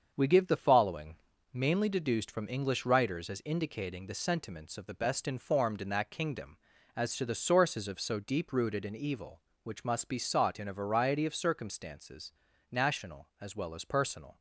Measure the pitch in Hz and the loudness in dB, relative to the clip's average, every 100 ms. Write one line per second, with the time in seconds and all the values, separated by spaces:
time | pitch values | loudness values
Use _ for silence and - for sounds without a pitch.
0 | _ - 139 180 185 151 - 123 104 80 | _ 0 6 6 6 2 8 8 8 0
1 | 78 80 _ _ _ 123 135 185 208 190 | -10 -16 _ _ _ -2 0 2 2 0
2 | 147 113 - - 104 127 135 123 123 127 | 2 0 0 -6 -4 -2 0 0 4 4
3 | 117 87 87 98 147 165 156 - 95 90 | 4 -2 -6 -8 -4 -2 -2 -4 -6 -6
4 | 95 101 - 170 - 82 78 - 92 98 | -8 -4 -2 -2 -4 -12 -10 -12 -12 -2
5 | 117 135 - 127 - 147 117 101 98 101 | -2 0 -4 -6 2 2 2 0 -2 -2
6 | 104 - 160 127 71 - _ _ _ - | -2 -4 -4 -4 -10 -16 _ _ _ -4
7 | 120 - 117 113 - 180 170 117 101 95 | -4 -2 -4 -2 4 4 4 0 -6 -6
8 | - 107 101 139 - 127 117 101 101 110 | -4 -4 0 -2 0 0 0 -2 -6 -6
9 | 147 127 78 - _ _ 117 107 123 120 | -6 -6 -8 -14 _ _ -10 -6 -2 -2
10 | - 123 - 151 107 - 101 98 101 110 | -2 -4 0 2 2 0 -8 -4 0 2
11 | 127 143 156 - 175 160 107 - 85 73 | 2 0 -2 0 -2 -2 -6 -8 -12 -12
12 | - 71 - _ _ _ _ 123 139 143 | -16 -16 -16 _ _ _ _ 0 0 0
13 | 92 71 - _ 101 104 87 82 - 139 | -8 -14 -18 _ -10 -6 -6 -6 -2 0
14 | 139 - 71 - | 0 -6 -16 -20